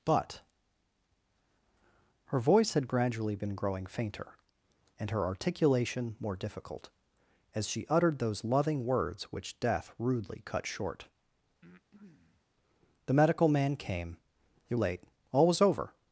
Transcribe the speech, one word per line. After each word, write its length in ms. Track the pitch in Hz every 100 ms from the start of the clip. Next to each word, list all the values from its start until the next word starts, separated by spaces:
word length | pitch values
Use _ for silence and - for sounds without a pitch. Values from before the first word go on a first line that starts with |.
But,' 360 | - 143 - - _ _ _ _ _ _ _ _ _ _ _ _ _ _ _ _ _ _
"Her 140 | _ 139
voice 340 | 117 202 220
had 140 | 156 127
gradually 480 | 123 123 110 107
been 200 | 101 104
growing 300 | 98 101 95
fainter, 520 | 95 - 113 - - - _ _ _ _ _ _
and 120 | 104
her 140 | 110
articulation 920 | 90 98 180 175 151 127 117 127 120 104
more 160 | 107
difficult, 540 | 95 107 - - - - _ _ _ _ _ _
as 140 | 113 107
she 200 | 113 -
uttered 320 | 160 170 139
those 240 | 113 104
loving 420 | 110 131 147 147
words 400 | 120 127 82 -
which 340 | - - - -
Death 340 | 120 95 - -
rudely 420 | 117 123 98 -
cut 200 | - -
short. 420 | - - 95 - - _ _ _ _ _ 170 180 _ 208 202 143 82 _ _ _ _ _ _ _ -
The 60 |
medical 360 | 139 156 165 165
man 280 | 147 139 143
came: 420 | - 90 85 85 _ _ _ _ _
it 60 |
late, 280 | 120 95 90 - _ _
all 160 | 131 170
was 140 | 170
over! 320 | 196 147 - _ _